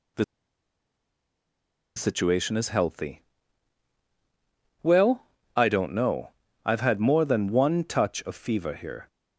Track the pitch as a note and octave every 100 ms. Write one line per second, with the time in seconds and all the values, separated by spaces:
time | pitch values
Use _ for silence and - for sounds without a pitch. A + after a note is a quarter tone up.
0 | _ - G#2+ _ _ _ _ _ _ _
1 | _ _ _ _ _ _ _ _ _ -
2 | - - F2+ F2+ - A2 A#2 G#2+ E2+ -
3 | D2 - _ _ _ _ _ _ _ _
4 | _ _ _ _ _ _ _ _ E3 F3
5 | G#3 B3+ _ _ _ - A2+ G2+ F2 F#2+
6 | A#2+ C#2 A1 _ _ _ - A2+ B2+ G#2
7 | A2+ D#3 D3 A2+ G2+ A#2 C#3+ E3+ D#3+ C#3
8 | G#2 - - - - A2 E2 C#2+ D#2 A1+
9 | - _ _